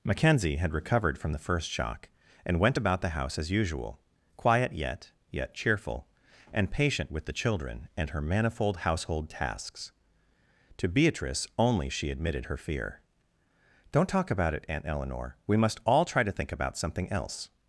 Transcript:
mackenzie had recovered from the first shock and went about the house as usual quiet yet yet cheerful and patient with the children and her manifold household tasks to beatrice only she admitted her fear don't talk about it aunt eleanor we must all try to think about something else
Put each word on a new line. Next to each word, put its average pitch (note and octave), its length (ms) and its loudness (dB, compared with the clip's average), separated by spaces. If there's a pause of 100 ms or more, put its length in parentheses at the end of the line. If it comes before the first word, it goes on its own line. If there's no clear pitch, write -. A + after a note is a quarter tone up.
mackenzie G#2 520 4
had D#2+ 180 0
recovered D#2+ 460 2
from D#2 140 -2
the D2 60 -2
first E2+ 320 -2
shock - 380 -6 (380)
and E2+ 140 2
went A#2 180 6
about F#2+ 260 2
the E2 140 -2
house C#2 240 -4
as D#2 100 -6
usual D#2+ 500 -2 (360)
quiet B2 380 4
yet C2+ 380 -6 (180)
yet - 240 -6
cheerful G2 540 -2 (460)
and G2 180 2
patient C#3+ 400 0
with D#2 140 -6
the D2+ 80 -6
children C#2+ 640 -4
and D#2 140 -2
her D2+ 100 -4
manifold G#2 560 0
household D#2+ 520 -2
tasks - 640 -8 (840)
to F#2+ 100 0
beatrice F#2 600 2 (120)
only A2 300 4
she - 200 -4
admitted C#2 360 -2
her - 140 -6
fear B1+ 440 -6 (880)
don't D#3+ 180 4
talk F#3+ 200 0
about F2 240 2
it B1+ 160 -6
aunt D2+ 180 -4
eleanor C2+ 500 -4 (100)
we G#2 100 4
must A2 280 4
all C3 200 6
try - 200 0
to G2 80 0
think - 180 -4
about C#2 260 -2
something F2+ 340 -4
else - 400 -6 (180)